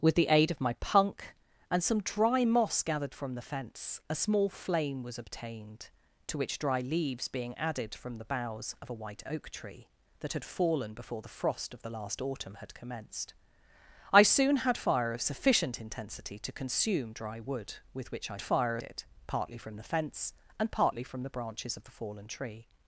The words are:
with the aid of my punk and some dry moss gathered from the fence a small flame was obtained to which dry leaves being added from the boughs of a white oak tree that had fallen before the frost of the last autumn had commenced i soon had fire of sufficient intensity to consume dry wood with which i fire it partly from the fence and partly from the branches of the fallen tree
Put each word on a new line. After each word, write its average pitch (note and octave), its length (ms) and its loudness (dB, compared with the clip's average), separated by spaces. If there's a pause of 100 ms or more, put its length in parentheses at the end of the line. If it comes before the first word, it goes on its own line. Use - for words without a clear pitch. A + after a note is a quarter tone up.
with D#3+ 140 6
the E3 140 6
aid D#3 200 8
of - 120 -4
my B2 180 2
punk - 560 2 (340)
and F3 140 4
some A3 180 2
dry A#3+ 420 2
moss A#3 380 4
gathered D3 320 -2
from C3 220 -6
the B2 60 -6
fence - 680 -8
a D3+ 60 0
small G3+ 340 2
flame D3 540 0
was A#2+ 160 -6
obtained A2 720 -10 (340)
to - 140 -4
which - 180 -2
dry C3 240 2
leaves C3+ 460 -2
being A#2+ 280 -4
added C3 380 -4
from A#2+ 240 -8
the A2 80 -10
boughs A#2 560 -4
of A#2+ 80 -12
a B2 60 -4
white G#2+ 320 -10
oak D3 240 -6
tree - 380 -14 (320)
that D3 120 -4
had D3 100 -4
fallen D3 520 0
before A2+ 260 -8
the - 80 -14
frost - 460 -2
of - 80 -18
the D3 80 -6
last G#2+ 280 -6
autumn C3+ 360 -6
had - 180 -14
commenced - 600 -10 (800)
i G3+ 100 12
soon C4+ 340 6
had B3 200 2
fire B2 360 2
of A#2 80 -4
sufficient - 580 2
intensity A2 600 -10
to - 120 -8
consume C3 600 -2
dry A2 260 -8
wood A#2 360 -4 (180)
with C3 180 -8
which - 200 -8
i G2+ 100 -6
fire A#2+ 400 2
it - 220 -12 (220)
partly A#2 320 -2
from G#2+ 200 -10
the A2 60 -10
fence - 500 -2 (260)
and A3 120 0
partly B2+ 320 2
from B2+ 200 -8
the C3+ 80 -6
branches A#2 460 -6
of - 60 -14
the - 80 -18
fallen G#2 380 -8
tree A2+ 400 -10 (200)